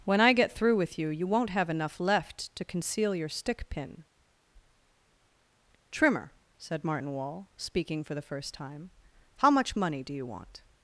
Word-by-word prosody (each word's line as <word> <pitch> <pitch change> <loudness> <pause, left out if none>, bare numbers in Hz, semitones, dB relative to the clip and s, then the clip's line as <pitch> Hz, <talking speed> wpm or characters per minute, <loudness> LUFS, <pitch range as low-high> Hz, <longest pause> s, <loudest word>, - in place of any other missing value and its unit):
When 195 +1 +3
I 240 +3 +10
get 245 - +4
through 230 +1 +4
with 175 -4 -1
you 160 -1 -2
you 160 +4 -3
won't 225 +1 +2
have 185 -3 +1
enough 155 0 -3
left 190 -1 0
to 185 - -7
conceal 195 +4 -1
your 160 -4 -4
stick 240 - -4
pin." - - -10 1.9
"Trimmer," 310 -2 +3 0.2
said 160 -4 -7
Martin 150 -3 -3
Wall, 140 +8 -8
speaking 160 -4 -4
for 150 - -8
the 145 - -5
first 140 -1 -8
time, 150 +5 -13 0.5
"how 275 - +8
much 270 -3 +3
money 170 -10 -1
do 140 - -10
you 135 -2 -7
want?" 120 -3 -13
170 Hz, 170 wpm, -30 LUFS, 150-205 Hz, 1.9 s, I